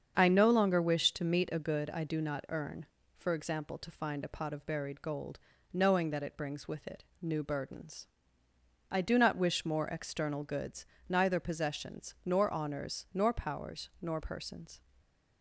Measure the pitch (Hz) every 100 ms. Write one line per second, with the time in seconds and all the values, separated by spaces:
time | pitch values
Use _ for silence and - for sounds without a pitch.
0 | _ - 180 185 220 233 202 180 170 165
1 | - - 170 175 180 165 151 151 147 -
2 | 156 160 156 147 - 160 147 - 147 _
3 | _ _ 180 165 - 156 147 - - -
4 | 151 143 - - 151 147 - 151 139 143
5 | 160 143 123 - _ _ _ 180 190 185
6 | 160 147 143 - 143 143 - 156 - -
7 | _ _ 165 156 147 143 135 120 156 -
8 | - _ _ _ _ _ _ _ _ 190
9 | 180 240 233 - 180 - 160 156 151 165
10 | - - 151 147 147 143 131 - - _
11 | - 180 190 180 - 160 151 - - -
12 | - - 185 180 208 160 151 143 135 -
13 | - 185 214 240 - 143 - 160 - -
14 | 170 156 - - - 175 165 - _ _
15 | _ _ _ _